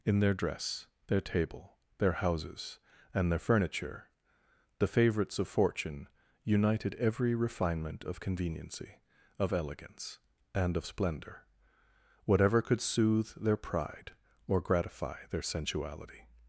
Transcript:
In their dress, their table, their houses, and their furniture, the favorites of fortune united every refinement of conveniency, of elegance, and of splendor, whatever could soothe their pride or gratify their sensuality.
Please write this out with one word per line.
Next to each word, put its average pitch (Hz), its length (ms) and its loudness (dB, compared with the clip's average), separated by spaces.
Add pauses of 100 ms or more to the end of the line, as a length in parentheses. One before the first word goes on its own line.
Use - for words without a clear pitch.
In 101 160 4
their 101 140 6
dress, - 540 -4 (200)
their 98 140 2
table, - 560 -4 (220)
their 92 140 4
houses, 82 680 -4 (340)
and 90 180 2
their 85 80 2
furniture, - 680 -2 (720)
the 101 80 4
favorites 110 500 2
of 95 100 -2
fortune 82 600 -2 (360)
united 107 520 2
every 120 400 2
refinement 85 680 -2
of - 160 -6
conveniency, 85 760 -4 (420)
of 98 160 0
elegance, - 640 -6 (380)
and 90 200 0
of 82 120 -2
splendor, - 580 -4 (800)
whatever 101 380 6
could - 180 0
soothe 110 540 2
their 107 240 0
pride - 560 -6 (340)
or 92 140 2
gratify - 640 -2
their 80 140 -4
sensuality. 76 880 -8 (180)